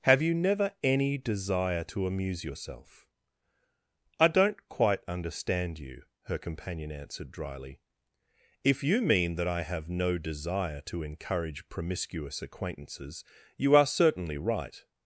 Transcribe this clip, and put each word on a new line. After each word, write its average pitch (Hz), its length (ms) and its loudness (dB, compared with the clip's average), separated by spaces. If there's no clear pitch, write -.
Have 135 200 6
you 165 120 2
never 190 400 2
any 139 340 2
desire 92 680 0
to 95 220 -2
amuse 95 360 -2
yourself?" - 640 -12
"I 160 80 6
don't 185 400 2
quite 104 400 2
understand 87 680 -2
you," 67 260 -12
her 87 140 -4
companion 80 540 -8
answered 71 400 -10
dryly. 69 500 -10
"If 139 200 2
you 185 180 2
mean 92 340 4
that 87 120 0
I 87 140 0
have 80 280 -4
no 90 280 0
desire 78 640 -4
to 85 220 -6
encourage 78 680 -4
promiscuous 85 720 -6
acquaintances, - 840 -8
you 139 180 6
are 147 100 8
certainly 90 520 2
right. 85 460 -4